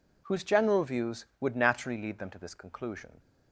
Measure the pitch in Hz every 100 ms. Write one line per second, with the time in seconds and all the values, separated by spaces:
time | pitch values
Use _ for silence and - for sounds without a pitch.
0 | _ _ - 190 - 208 220 196 143 127
1 | 117 117 - _ 135 120 120 123 127 117
2 | 107 101 95 92 87 - 90 - 123 95
3 | - - _ _ _